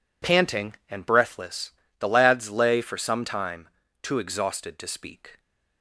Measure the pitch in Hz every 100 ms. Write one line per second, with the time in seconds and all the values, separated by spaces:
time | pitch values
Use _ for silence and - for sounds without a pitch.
0 | _ _ - 175 180 107 104 - _ 98
1 | 90 117 117 - 90 - - _ _ _
2 | 101 123 127 127 107 104 120 120 113 95
3 | - 117 117 104 92 85 82 _ _ _
4 | - 139 90 101 98 - - - 90 -
5 | 78 - - - _ _ _ _